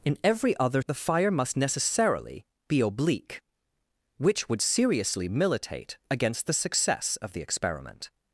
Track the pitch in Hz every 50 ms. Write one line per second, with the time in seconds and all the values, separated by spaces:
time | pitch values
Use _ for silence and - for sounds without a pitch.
0 | - 143 143 - - 196 226 220 - 254 - - 127 127 131 135 131 - 143 -
1 | - - 165 165 185 208 190 143 127 - - 131 135 135 - 143 - - - -
2 | 226 202 120 71 57 58 65 - - _ _ _ _ _ 151 135 113 104 101 110
3 | 143 170 135 - _ - - - _ _ _ _ _ _ _ _ _ _ _ _
4 | _ _ _ - 131 190 214 - - - 117 107 - - - - 247 254 185 113
5 | 98 - - 98 90 90 101 135 185 190 143 107 - - - 64 - - - _
6 | _ _ 135 120 127 110 113 - - - 156 - - - - - - - - -
7 | - - - - - 101 - 87 76 - - - - 90 80 69 67 60 50 -
8 | - - _ _ _ _